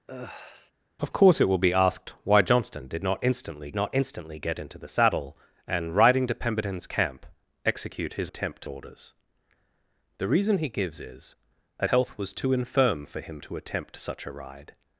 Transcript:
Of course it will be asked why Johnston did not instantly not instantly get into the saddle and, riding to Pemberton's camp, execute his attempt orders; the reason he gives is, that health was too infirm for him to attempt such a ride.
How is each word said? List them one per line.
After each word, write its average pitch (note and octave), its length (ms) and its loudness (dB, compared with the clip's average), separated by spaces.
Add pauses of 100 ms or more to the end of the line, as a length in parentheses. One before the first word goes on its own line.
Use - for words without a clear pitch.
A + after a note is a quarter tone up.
(1000)
Of - 120 -4
course F#3+ 280 8
it G2+ 80 6
will F#2+ 100 2
be F2 140 4
asked F#2 400 2 (120)
why G2+ 180 6
Johnston F#2 440 0
did D#2+ 160 -6
not F#2+ 220 -2
instantly D2+ 500 -2
not G2+ 200 -2
instantly D#2+ 440 -4
get E2 220 -4
into D2+ 180 -10
the D2 100 -12
saddle F#2 500 2 (300)
and, E2+ 280 -2
riding B2+ 320 6
to A#2+ 60 -2
Pemberton's G#2 540 -2
camp, D2 380 -4 (400)
execute - 480 -4
his E2+ 180 -4
attempt - 440 -8
orders; - 460 -12 (1040)
the F#2+ 120 -2
reason G3 320 2
he D3 100 -4
gives D#2+ 320 -4
is, B1+ 340 -14 (440)
that F#2+ 100 0
health B2+ 320 0
was G2 160 -6
too C3 180 0
infirm B2 540 2
for D#2 160 -8
him D#2 180 -10
to E2 200 -8
attempt - 440 -6
such - 240 -6
a C#2+ 60 -8
ride. C#2 420 -14 (260)